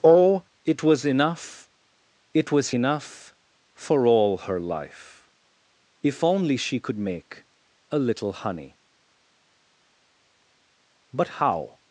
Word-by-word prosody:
Oh, 180 +3 +8 0.2
it 160 - 0
was 155 -4 +4
enough, 145 +4 -1 0.6
it 155 -1 +1
was 140 -3 +2
enough 135 +4 -3 0.4
for 140 -6 +1
all 105 -5 +5
her 90 -1 -5
life! 80 -5 -10 0.7
If 145 +2 -1
only 170 -5 +2
she 125 +1 -2
could 105 - -6
make 95 -6 -8 0.5
a 150 - 0
little 115 -7 -1
honey! 85 -10 -9 2.3
But - - -1
how? - - -1
130 Hz, 105 wpm, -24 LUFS, 105-155 Hz, 2.3 s, Oh